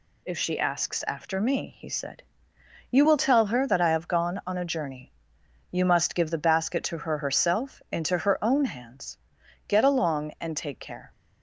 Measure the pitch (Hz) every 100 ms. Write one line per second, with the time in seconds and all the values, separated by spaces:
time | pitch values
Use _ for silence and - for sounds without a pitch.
0 | _ _ - 175 - 160 139 143 - -
1 | - 170 - 190 220 262 147 - 143 -
2 | - - _ _ _ _ - - _ 254
3 | 294 302 - 240 202 240 269 185 170 160
4 | 165 175 170 185 - 180 175 165 143 127
5 | 127 _ _ _ _ _ _ 180 185 175
6 | - - 160 160 165 160 - 170 - 160
7 | 165 151 139 - 175 190 269 - _ 170
8 | 160 175 202 - 214 277 254 135 117 131
9 | - - _ _ - _ - 202 262 277
10 | 180 151 151 - 165 151 151 127 - 120
11 | 120 _ _ _